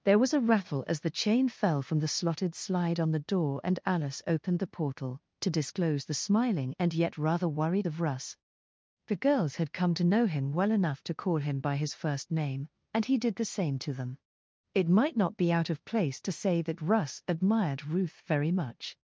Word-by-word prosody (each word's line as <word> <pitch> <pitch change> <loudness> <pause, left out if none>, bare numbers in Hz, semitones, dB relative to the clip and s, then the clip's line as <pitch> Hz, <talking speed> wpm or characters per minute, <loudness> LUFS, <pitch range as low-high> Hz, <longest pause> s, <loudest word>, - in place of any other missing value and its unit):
There 200 +1 +7
was 255 +5 +4
a 295 - +5
rattle 205 - +2
as 160 -3 -1
the 165 - -1
chain 230 - +3
fell 190 - 0
from 155 +3 0
the 155 - 0
slotted 170 +2 -1
slide 175 -3 -1
on 160 -1 +2
the 155 - +1
door, 150 -3 -1
and 185 0 0
Alice 150 -6 -1
opened 170 +2 0
the 190 -1 -5
portal, 135 -4 -5 0.2
to 190 - +1
disclose 155 -2 -1
the 155 - -3
smiling 200 - +1
and 175 -1 +2
yet 170 -1 0
rather 170 +4 +1
worried 165 +5 0
of 170 -1 -3
Russ. 135 -5 -3 0.7
The 210 - -2
girls 265 - +2
had 165 -3 -2
come 180 -1 +1
to 175 +1 0
know 215 +7 +5
him 140 -8 -1
well 190 +6 +2
enough 170 -10 +1
to 170 - -5
call 175 -1 0
him 145 -2 -2
by 140 0 -1
his 150 0 -2
first 145 -2 -4
name, 145 -2 -2 0.3
and 225 -1 +2
he 265 0 +3
did 230 -3 0
the 230 - -2
same 175 -10 -2
to 145 +2 -4
them. 130 0 -7 0.6
It 185 -4 +2
might 225 - +5
not 205 -1 +1
be 175 -3 +3
out 170 0 +2
of 160 -3 -4
place 180 - -1
to 195 - -3
say 175 -2 0
that 165 +1 -5
Russ 190 -2 +1
admired 175 -5 +1
Ruth 170 +2 -2
very 155 0 +1
much. 170 -10 -4
170 Hz, 215 wpm, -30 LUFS, 150-195 Hz, 0.7 s, There